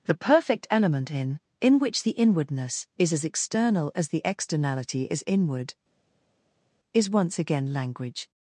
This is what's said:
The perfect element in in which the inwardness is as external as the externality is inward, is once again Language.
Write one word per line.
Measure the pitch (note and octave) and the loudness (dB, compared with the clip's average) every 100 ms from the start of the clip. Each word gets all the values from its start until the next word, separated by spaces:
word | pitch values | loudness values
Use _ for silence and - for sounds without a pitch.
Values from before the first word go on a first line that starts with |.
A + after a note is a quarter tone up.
The | - | -2
perfect | E3 - D#4 - A3 - | -2 4 4 4 -2 2
element | A3 G3 C#3+ C3 | 2 4 2 -2
in | C#3+ C3 D3 _ _ | -4 -4 -6 _ _
in | B3 C#4 | 4 4
which | C4 - | 4 0
the | A3+ | -2
inwardness | A3+ A3+ F3 C#3+ C3+ B2+ - - - | 4 4 4 0 -4 -4 -8 -12 -8
is | F3 | -4
as | D#3+ | -2
external | D#3 - - A3 A#3 G3 D3 - | -2 -6 -4 0 2 0 -2 -4
as | E3 | -4
the | E3 | -2
externality | - G3 - D#3 C#3+ C3 B2 C3 C3 | -4 -6 -4 -2 -2 -4 -4 -6 -4
is | D#3 - | -6 -2
inward, | G3 E3+ C3 B2+ - _ _ _ _ _ _ _ _ _ _ _ | 0 0 -2 -8 -14 _ _ _ _ _ _ _ _ _ _ _
is | A3+ G3+ | 0 2
once | G#3 E3+ - | 0 0 -2
again | E3 D3 C3+ | -2 -2 -2
Language. | C#3 B2+ A#2+ B2 - - _ _ | -4 -6 -8 -10 -10 -16 _ _